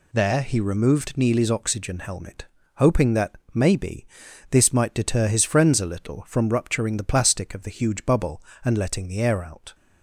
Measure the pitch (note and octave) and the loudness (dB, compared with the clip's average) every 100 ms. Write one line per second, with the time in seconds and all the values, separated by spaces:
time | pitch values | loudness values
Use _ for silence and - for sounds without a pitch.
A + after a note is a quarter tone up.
0 | _ A2+ G2+ C3 C3 B2 G2+ G2+ A#2 D3 | _ 0 0 0 0 -2 0 2 2 2
1 | - - B2 A#2 A2+ A2+ - G#2+ - F2+ | 0 -2 0 2 0 0 -2 -6 -8 -10
2 | F#2+ F#2 - - - _ _ - C#3+ - | -10 -12 -14 -18 -20 _ _ 2 4 6
3 | C3 A2 G2+ - _ A2+ D3 G3+ E2+ D#2 | 4 2 -2 -6 _ 2 2 2 -2 -10
4 | - - - - - C3 B2 B2+ A#2 - | -18 -20 -20 -20 0 2 4 2 0 -2
5 | A2 A#2+ A2 A2 - D3+ D#3+ B2+ F2+ E2 | -2 0 0 0 2 4 4 2 -2 -10
6 | - D#2 - B2+ A2+ A#2 - - A2 G#2+ | -12 -14 -4 -2 0 -2 -4 -4 -2 -4
7 | G2+ C3+ A#2+ - F#2+ F#2+ G#2 - A#2 G2+ | 0 2 2 0 -6 -10 -12 -4 -2 -2
8 | - B2 F2 D2+ - - B2 A2 F#2 - | 0 0 -2 -10 -18 -6 -2 -2 -2 -6
9 | F#2 F#2+ A#2+ G2+ E2+ D#2+ - _ _ _ | -6 -2 0 0 -6 -16 -20 _ _ _